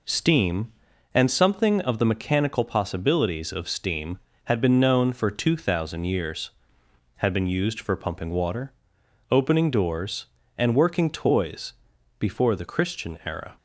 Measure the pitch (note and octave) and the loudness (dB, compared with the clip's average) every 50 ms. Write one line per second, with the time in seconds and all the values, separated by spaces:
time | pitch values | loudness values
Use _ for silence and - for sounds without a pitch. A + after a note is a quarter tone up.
0 | _ - - - - - E3 C3+ G2 F2 E2+ F#2+ A2+ A2+ _ _ _ _ _ _ | _ -6 -6 0 2 4 4 4 2 2 0 -2 -4 -6 _ _ _ _ _ _
1 | _ _ _ C3 B2+ B2+ - - F3+ F#3+ G3+ - A3+ G#3+ G#3 G3 - C3 A#2 A2 | _ _ _ 2 2 4 4 2 2 2 2 0 0 2 2 2 0 -2 0 2
2 | A#2+ A2+ A2 - - - D3+ D3 D3 C#3 - - A#2 - - A2 G2 - - F2+ | 2 0 0 -2 -2 -2 0 0 0 0 0 -2 -2 0 0 -2 -2 -2 -6 -2
3 | F#2 C3+ E3 E3 B2 F#2+ E2 D#2 D#2+ - - F#2 E2+ - - - - F#2+ E2 D#2 | 0 0 2 2 0 0 -2 -4 -6 -6 -6 -8 -6 -6 -8 -6 -4 -4 -4 -4
4 | D2+ D#2+ F2+ - _ _ _ _ _ - A#2+ A2+ A#2+ B2+ B2+ B2+ C3 C3 C3 B2+ | -6 -8 -8 -10 _ _ _ _ _ -2 0 2 4 4 6 6 6 4 4 4
5 | B2+ B2+ B2 - A#2 G#2 G2 - - D#3+ E3 D#3 - - F2+ E2 D#2+ E2 E2+ E2 | 2 0 0 0 -2 -2 -2 0 -2 -2 -2 0 -2 -2 0 0 -2 -4 -6 -4
6 | F2 F2+ F#2+ F#2 E2+ D#2 E2 - - - _ _ _ _ _ _ _ _ _ _ | -2 -2 -2 -2 -2 -4 -6 -8 -10 -12 _ _ _ _ _ _ _ _ _ _
7 | _ _ _ - - G2+ F2+ F#2+ F#2 F2+ F2+ F#2 F#2+ A2 A2 - - - F#2+ - | _ _ _ -2 -2 0 2 0 0 0 0 0 0 -2 -4 -4 -4 -4 -4 -2
8 | - F#2 E2+ - F2+ E2 E2+ F2+ F2+ F2 - A#2 C3+ C3+ _ _ _ _ _ _ | -2 -6 -6 -4 -6 -4 -2 -2 -2 -2 -4 -6 -8 -10 _ _ _ _ _ _
9 | _ _ _ _ _ _ B2+ C3+ C3 - D#3+ D#3+ E3 D#3 A#2+ A2 F#2 E2+ E2 E2 | _ _ _ _ _ _ 2 2 4 4 2 2 2 2 2 2 0 0 -2 -4
10 | F#2 G#2 - - - _ _ _ _ _ _ - A#2+ A#2+ A#2 C3 D#3+ F3 F3 - | -6 -6 -8 -10 -12 _ _ _ _ _ _ 0 0 2 4 4 2 2 2 0
11 | E3+ D#3 D#3+ - - - D3+ A2 F2 D2+ - - - - - _ _ _ _ _ | 0 0 -2 0 0 2 2 2 0 -2 -6 -12 -14 -16 -16 _ _ _ _ _
12 | _ _ _ _ - G2 - - B2+ A#2+ G#2 E2+ F2 - - - F3 F3 - - | _ _ _ _ -4 -4 0 2 2 2 2 0 -4 -4 -2 -2 -2 -2 -4 -10
13 | - E2+ D#2+ - - E2+ D#2 E2+ - - - _ | -10 -10 -10 -8 -8 -8 -8 -8 -10 -14 -16 _